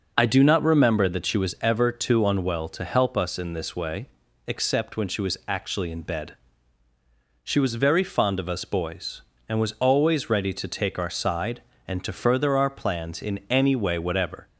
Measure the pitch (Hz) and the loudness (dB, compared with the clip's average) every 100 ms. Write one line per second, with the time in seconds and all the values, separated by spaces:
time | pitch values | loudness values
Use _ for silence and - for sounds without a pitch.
0 | _ - 120 127 143 156 156 156 123 110 | _ 2 4 6 6 6 4 4 4 4
1 | 92 90 - 104 95 - 117 113 120 120 | 2 0 -2 0 0 0 -2 2 0 0
2 | - 117 101 98 90 82 80 - 85 127 | 0 2 4 2 0 -2 -6 -8 0 2
3 | 127 - 90 - 87 82 - 90 82 85 | 2 0 -2 -4 -4 -4 -6 -6 -4 -6
4 | 131 _ _ _ - - - 123 110 - | -8 _ _ _ -10 -6 -2 -2 -4 -4
5 | 101 - 95 - - 98 - - 87 82 | -4 -2 -4 -6 -6 -8 -6 -6 -4 -6
6 | 80 80 78 - _ _ _ _ _ _ | -6 -8 -8 -16 _ _ _ _ _ _
7 | _ _ _ _ - 147 135 113 139 170 | _ _ _ _ -2 0 0 2 2 2
8 | 190 - 104 92 87 87 - 98 80 82 | 0 0 0 0 -4 -6 -2 -2 -2 -8
9 | - - - _ - 110 107 - 131 139 | -14 -16 -20 _ -4 -2 -2 0 2 4
10 | 156 156 - 104 95 92 92 - 101 - | 4 0 0 0 0 -4 -8 -4 -4 -2
11 | 87 - 98 85 98 120 _ _ - 92 | -6 -2 -2 -2 -4 -6 _ _ -6 -6
12 | - - 120 127 143 135 135 135 104 85 | -6 -2 0 2 2 2 0 -2 -4 -2
13 | 82 82 107 101 - 131 135 131 98 85 | -6 -6 -6 -6 0 2 4 2 0 0
14 | 85 92 87 90 - | 0 0 -2 -6 -16